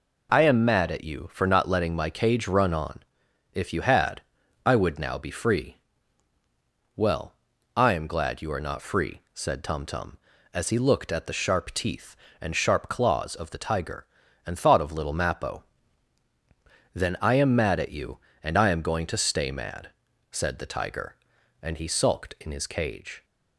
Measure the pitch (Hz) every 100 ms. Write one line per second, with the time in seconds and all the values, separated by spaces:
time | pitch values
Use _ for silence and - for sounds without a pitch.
0 | _ _ _ 127 156 120 117 104 82 78
1 | 78 67 80 - 95 95 - 90 85 82
2 | 78 - 113 120 104 95 95 80 76 -
3 | _ _ _ _ _ - - 80 120 123
4 | 71 - _ _ _ _ - 123 87 73
5 | 69 65 69 - 117 92 69 - _ _
6 | _ _ _ _ _ _ _ _ _ -
7 | 104 80 - _ _ _ _ - 123 87
8 | 78 82 69 64 78 71 73 71 - 101
9 | 76 - _ - - 67 - 76 71 62
10 | - - _ _ _ 90 - 117 135 104
11 | - 82 - - - 92 - - 101 -
12 | - - - _ 80 82 - 98 - -
13 | 120 65 - - 82 - - 104 82 85
14 | _ _ _ _ - 87 160 113 76 80
15 | 73 80 87 80 - - _ _ _ _
16 | _ _ _ _ _ _ _ _ _ 87
17 | 90 90 101 131 139 120 107 85 73 73
18 | 64 - _ _ 78 90 107 82 80 82
19 | 82 110 - - 67 67 55 - - _
20 | _ _ _ - 76 65 - - 50 -
21 | - _ _ _ _ _ 82 76 80 -
22 | 127 - - - 78 71 - - 76 50
23 | - - _ _ _